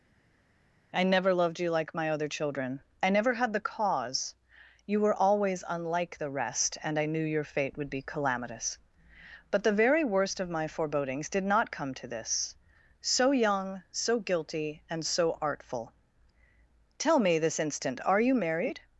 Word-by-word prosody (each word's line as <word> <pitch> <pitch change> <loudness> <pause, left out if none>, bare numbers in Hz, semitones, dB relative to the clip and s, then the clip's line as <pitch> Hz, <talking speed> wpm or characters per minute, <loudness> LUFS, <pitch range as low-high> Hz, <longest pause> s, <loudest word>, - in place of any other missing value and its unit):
I 180 - +4
never 190 0 +4
loved 175 -2 +1
you 175 -1 0
like 160 0 -1
my 160 -1 -1
other 150 0 -1
children 140 -3 -4 0.2
I 190 - +4
never 210 +6 +4
had 245 0 0
the 210 -1 -1
cause: 185 - -1 0.5
you 210 +1 0
were 210 0 +4
always 195 -1 +3
unlike 170 0 -3
the 150 - -5
rest 140 0 0
and 155 0 -1
I 150 - +2
knew 160 +1 -2
your 155 -1 -1
fate 140 -1 -3
would 145 -1 -6
be 135 -1 -5
calamitous; 125 -5 -3 0.7
but 200 -1 +1
the 225 - +5
very 245 +10 +5
worst 195 -6 +1
of 185 - -4
my 160 -2 -2
forebodings 150 -2 -3
did 195 -1 -1
not 210 +3 +3
come 145 -4 -6
to 130 -1 -12
this 115 -2 -2 0.4
so 255 +1 +4
young, 195 -7 +1
so 230 +1 +1
guilty, 160 -5 -3
and 165 -2 -5
so 165 +1 +2
artful! 130 -5 -5 1.0
Tell 315 +2 +4
me 175 -8 +4
this 160 +1 +1
instant, 145 -3 -3
are 190 +2 +4
you 255 +4 +4
married?" 170 - -1
170 Hz, 165 wpm, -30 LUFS, 150-200 Hz, 1.0 s, the